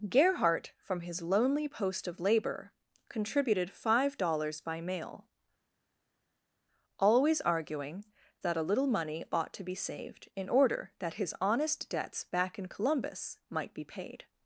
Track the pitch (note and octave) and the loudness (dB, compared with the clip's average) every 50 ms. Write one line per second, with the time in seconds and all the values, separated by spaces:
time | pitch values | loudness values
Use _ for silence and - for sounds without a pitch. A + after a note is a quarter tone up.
0 | G#3 F3+ G3+ B3+ D#4+ F#4+ F#4 C4+ A#3 E3 E3 - - - _ _ _ - F#3+ F3 | -4 4 6 6 6 6 4 4 2 2 2 2 -4 -10 _ _ _ -4 -4 -4
1 | E3+ F3 E3+ E3+ E3 E3+ F#3+ G#3 A#3+ C4 C#4+ D4+ D4+ C#4+ - - A3 F#3+ F#3 - | -4 -6 -6 -6 -2 2 2 4 4 2 0 -2 -4 -6 -4 -2 -2 -2 -2 -4
2 | - F#3 E3+ - E3+ G3 A3+ A3 - - - - - - _ _ _ _ _ _ | -6 -6 -6 -2 2 2 2 2 2 -2 -6 -6 -10 -14 _ _ _ _ _ _
3 | _ _ - A3+ G#3 - - - - C4+ G#3 F#3+ F3+ F#3 - - - A#3 A3 B3 | _ _ -4 -4 -4 0 0 0 2 2 2 2 0 -4 -6 -6 0 2 2 4
4 | C4+ C#4+ C#4 - F#3+ E3+ D#3+ D3+ D3+ D3+ D#3 - _ E3 D#3+ E3+ E3 F3+ F#3 F3 | 2 0 0 0 0 0 2 0 0 -2 -4 -6 _ -6 -6 -4 -4 -4 -4 -4
5 | D#3 - - - - _ _ _ _ _ _ _ _ _ _ _ _ _ _ _ | -6 -8 -12 -14 -18 _ _ _ _ _ _ _ _ _ _ _ _ _ _ _
6 | _ _ _ _ _ _ _ _ _ _ _ _ _ _ _ _ _ _ _ - | _ _ _ _ _ _ _ _ _ _ _ _ _ _ _ _ _ _ _ 4
7 | G3 G3+ A3+ B3+ C#4 D#4 D#4+ - - - E3+ D#3+ D#3 - D#3 C#3+ C#3 C#3+ E3 G3 | 4 6 6 6 6 4 2 2 2 0 0 0 -2 -4 -4 -4 -4 -6 -8 -10
8 | G#3+ _ _ _ _ _ _ _ - F3 E3 E3 D#3+ D#3+ G3+ B3 C#4 C#4 A#3 F3 | -12 _ _ _ _ _ _ _ -2 0 0 0 2 2 2 2 4 2 2 0
9 | D#3+ D#3 D3+ E3 - _ - E3+ - - - - F3 F#3 F#3 - - - D3 D3 | 0 -2 -4 -6 -4 _ 0 0 0 -2 -6 -8 -6 -6 -6 -4 -6 -6 -6 -6
10 | E2 - - - - - _ G3 F#3+ - - C4 C#4+ A3+ D3+ - - - _ _ | -8 -10 -12 -16 -20 -10 _ -8 -4 2 4 6 6 6 4 -2 -6 -10 _ _
11 | - - - - G3+ - - - F#3 G3 A3 B3+ D4+ D#4 - - - _ - D#3+ | -6 -6 -2 -2 -4 -4 -2 -2 0 0 2 2 0 -2 -2 -4 -4 _ -4 -4
12 | - - - - - _ - F3+ F#3 F#3 - - F#3 F3+ - - G3+ C4+ D#4 C#4 | -4 -4 -6 -8 -6 _ -2 -2 -2 -2 -2 -8 -8 -8 -4 0 0 2 2 2
13 | - - - - - - - _ _ _ - D#3+ C3 - _ - D3+ - - - | 0 -2 -6 -6 -8 -8 -10 _ _ _ -4 -4 -4 -2 _ -10 -10 -8 -10 -10
14 | F3 - - - - _ _ _ _ | -10 -10 -12 -16 -18 _ _ _ _